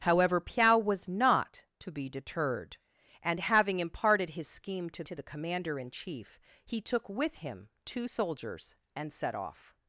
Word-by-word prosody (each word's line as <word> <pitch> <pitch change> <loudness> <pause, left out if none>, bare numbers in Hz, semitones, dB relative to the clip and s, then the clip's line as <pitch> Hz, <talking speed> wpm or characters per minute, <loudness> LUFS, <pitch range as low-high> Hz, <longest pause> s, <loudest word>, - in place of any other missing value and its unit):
However, 180 +1 +5
Piao 225 +3 +6
was 205 -2 0
not 255 - +3
to 185 - -9
be 140 -4 -6
deterred; 135 +1 -4 0.4
and 170 +1 0
having 200 -1 +5
imparted 185 +1 +3
his 160 -1 -4
scheme 185 -3 -5
to 170 - -7
to 175 - -9
the 140 -5 -11
commander 160 0 -4
in 125 -1 -9
chief, 130 - -9 0.2
he 225 -2 -4
took 240 +1 -1
with 295 +10 -2
him 110 - -11 0.2
two 245 -1 -3
soldiers 190 - -4 0.2
and 150 +1 -6
set - - -1
off. - - -10
180 Hz, 165 wpm, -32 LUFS, 155-215 Hz, 0.4 s, Piao